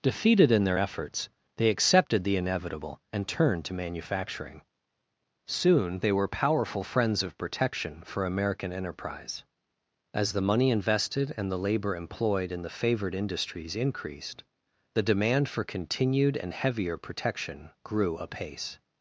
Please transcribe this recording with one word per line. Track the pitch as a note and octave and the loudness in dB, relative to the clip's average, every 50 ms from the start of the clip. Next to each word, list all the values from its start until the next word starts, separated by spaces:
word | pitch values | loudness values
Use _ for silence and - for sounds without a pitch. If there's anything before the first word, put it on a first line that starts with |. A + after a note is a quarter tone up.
| - | 2
Defeated | C3+ G#2+ - - A3+ A#3 G3 E3+ A#2+ | 0 0 4 4 6 8 8 8 8
in | A#2 G#2 G2+ | 8 6 6
their | F#2+ F2+ | 4 4
efforts, | F2 G2 - - - D2+ C#2+ - - - - _ _ _ _ _ | 2 0 0 -2 -8 -8 -6 -6 -8 -8 -8 _ _ _ _ _
they | - A2+ | 2 2
accepted | A2 G2+ - - - - F#3 - _ A#2 G2+ F2 | 2 4 2 2 6 6 6 6 _ 0 0 2
the | G2+ G2 | 2 0
inevitable | F#2+ F2+ F#2 F#2 F#2 - E2+ D#2+ D#2 D2+ D2+ C#2 - _ _ | 0 0 0 -2 -2 -4 -6 -8 -6 -8 -10 -10 -12 _ _
and | - G#2 G2 | -4 -4 -4
turned | - - - E3 C#3 F#2+ E2+ E2 | -4 0 2 2 2 2 0 -2
to | - F#2+ | -4 -4
manufacturing. | F#2 F2+ E2+ F2 E2+ - - G#2 F#2+ F#2+ - - - D#2+ D2+ D2+ D2+ _ _ _ _ _ _ _ _ _ _ _ _ _ _ _ _ _ | -4 -4 -4 -6 -6 -4 -4 -4 -4 -4 -6 -8 -10 -10 -12 -12 -18 _ _ _ _ _ _ _ _ _ _ _ _ _ _ _ _ _
Soon | - - - - F3 F3+ C3+ G2 F2 F2+ | -8 -6 2 6 6 6 6 4 2 -2
they | F#2 - G#2+ | 0 2 2
were | G2 G2 G2 | 2 2 2
powerful | F#2 - - - C#3+ D#3+ C#3 A2 - - G2+ F#2 | 0 0 0 2 2 2 2 0 -2 -4 -6 -6
friends | - - B2+ A#2+ A2 G#2+ F#2+ F#2+ | 0 2 2 4 4 2 0 -2
of | F#2 - - | -4 -6 -6
protection | F2 F2 - - B2+ C3 - - - E2 D2+ D#2+ - | -8 -6 0 0 0 0 0 -4 -6 -8 -8 -10 -14
for | - - G#2 F#2+ | -6 -4 -2 -2
American | F2+ F#2 G2 G2+ G2+ F#2+ - - F2+ | 0 0 0 0 0 0 -2 -4 -6
enterprise. | F2+ F#2+ F#2+ G#2+ - - - D#2+ - - - - - - - _ _ _ _ _ _ _ _ _ _ _ _ _ - | -4 -4 -6 -6 -8 -8 -8 -10 -10 -8 -12 -12 -12 -14 -16 _ _ _ _ _ _ _ _ _ _ _ _ _ -2
As | G#2 G#2 - - | 0 0 0 0
the | G2+ | 0
money | F#2+ G2 G#2 A#2 C3 C3 | 2 4 4 4 4 4
invested | A#2+ G#2+ F#2 A2 A2 G#2 - - - C#3 C#3 C#3 - | 4 2 2 2 2 2 0 -2 -2 -4 -4 -4 -4
and | - G2+ F#2+ | -4 -4 -2
the | F#2+ | -2
labor | F2+ F#2 G2 G#2+ G#2+ G2 G2+ F#2 | -2 0 0 0 0 0 -2 -4
employed | E2+ E2+ - - - A#2 G#2+ G2+ F#2+ F#2 F2 | -4 -6 -10 -4 -2 0 0 2 0 0 -2
in | F2+ F2 | -4 -6
the | E2+ E2 | -6 -8
favored | - - - A#2 A#2+ G#2+ G2+ F#2 F2+ | -6 -2 0 2 2 2 0 -2 -2
industries | F#2+ G#2 G2 F2+ - - - - F2 D#2+ D#2+ F2 | -2 -2 -2 -2 -4 -6 -6 -6 -10 -10 -6 -4
increased, | G#2+ B2+ C#3 - - - D#2+ C#2+ D2 - - - - _ _ _ _ _ _ _ _ _ _ _ | -2 -2 -2 -2 -4 -10 -10 -10 -10 -14 -14 -14 -16 _ _ _ _ _ _ _ _ _ _ _
the | A2+ | 0
demand | G2+ A2+ G#2 G2 G#2 A2+ B2+ C#3 C#3+ - | 2 2 2 4 4 2 2 2 2 0
for | - A#2+ G#2 | -2 -6 -6
continued | - - F#2+ E2+ - - - C3 C3 C3+ C3+ C#3 C#3+ C3+ | -4 -4 -6 -4 -4 0 0 2 2 4 4 4 2 2
and | - - F2+ E2 | 0 -4 -6 -6
heavier | - - C3+ A#2+ A2+ F#2+ F2 E2 | -2 -2 -2 0 0 -2 -2 -2
protection | D#2 - - - - - A#2 - - - - E2 D2 D2 D#2+ _ _ _ | -4 -8 -10 -10 -4 -4 -4 -4 -4 -8 -8 -10 -12 -14 -18 _ _ _
grew | - G#2+ G#2+ G2+ F2+ D#2+ | -4 0 2 2 2 0
apace. | D#2+ F2 - - - F#2 D#2 C#2+ - - - - _ _ _ _ _ | -4 -8 -10 -8 -10 -10 -10 -8 -10 -12 -12 -12 _ _ _ _ _